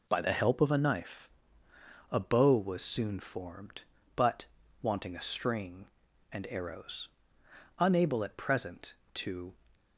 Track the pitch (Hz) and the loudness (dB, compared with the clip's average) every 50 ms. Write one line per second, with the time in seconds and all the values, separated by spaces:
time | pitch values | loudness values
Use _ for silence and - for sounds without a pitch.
0 | _ _ 90 87 90 92 95 - 110 110 127 - 151 139 147 143 143 147 117 87 | _ _ 0 2 2 0 0 4 4 2 4 4 4 4 4 2 2 2 0 -2
1 | - - - - - - _ _ _ _ _ - _ _ - - - - - - | -4 -10 -16 -18 -20 -20 _ _ _ _ _ -20 _ _ -20 -20 -20 -20 -20 -20
2 | - _ - 113 95 _ 120 117 135 143 135 110 95 95 92 92 - - - - | -10 _ -2 -2 0 _ 4 6 8 8 6 4 2 -4 -6 -6 -6 -6 -4 -2
3 | 113 104 98 92 - - - 95 90 87 85 92 101 104 - - - _ _ _ | -2 -2 -4 -8 -10 -10 -10 -10 -10 -8 -12 -14 -16 -16 -16 -18 -20 _ _ _
4 | _ _ _ - 123 117 - - - - _ _ _ _ - _ - 117 104 95 | _ _ _ 2 2 2 2 0 -16 -18 _ _ _ _ -18 _ -2 -2 -2 -2
5 | - 95 90 85 - - - - - 127 117 110 98 90 87 92 101 - _ _ | -4 -8 -8 -6 -6 -6 -6 -2 -2 -2 -2 -2 -6 -8 -12 -16 -20 -20 _ _
6 | _ _ _ _ _ _ - 101 98 - 120 95 90 85 82 92 - - - - | _ _ _ _ _ _ -10 -8 -8 -6 -6 -6 -6 -6 -8 -12 -12 -12 -12 -12
7 | - - _ _ _ _ _ _ _ - - - - - _ - 175 196 180 175 | -12 -14 _ _ _ _ _ _ _ -20 -20 -20 -20 -20 _ 0 2 4 6 4
8 | 175 151 131 113 104 98 - - - - 139 120 - 92 87 - - - - _ | 4 4 2 0 -2 -4 -6 -8 0 0 0 0 0 -4 -10 -12 -16 -18 -18 _
9 | _ _ _ - - 107 92 90 90 92 - _ _ _ _ _ _ _ _ | _ _ _ -6 -6 -4 -6 -6 -8 -10 -14 _ _ _ _ _ _ _ _